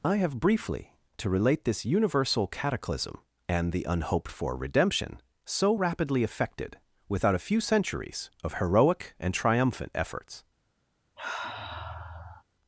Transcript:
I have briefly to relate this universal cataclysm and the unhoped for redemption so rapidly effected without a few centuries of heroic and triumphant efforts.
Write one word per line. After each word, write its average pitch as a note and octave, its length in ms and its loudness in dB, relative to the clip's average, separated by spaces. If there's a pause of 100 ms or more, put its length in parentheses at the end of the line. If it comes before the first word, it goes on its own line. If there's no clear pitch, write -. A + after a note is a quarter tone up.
I F#3+ 140 2
have D#3+ 220 0
briefly E3 560 0 (220)
to - 120 -2
relate G#2+ 340 4
this - 220 -2
universal C#3 640 2
cataclysm - 720 -4 (300)
and E2+ 240 2
the F2+ 100 0
unhoped E2+ 480 0
for C2 240 -4
redemption C#2 680 0 (240)
so G3+ 300 0
rapidly E3 500 0
effected - 540 -4 (320)
without G2+ 260 4
a F2+ 40 0
few A3 220 0
centuries - 720 -2 (140)
of D#2 120 -4
heroic A2 680 4
and F2+ 120 0
triumphant A#2+ 640 2
efforts. - 500 -6 (2250)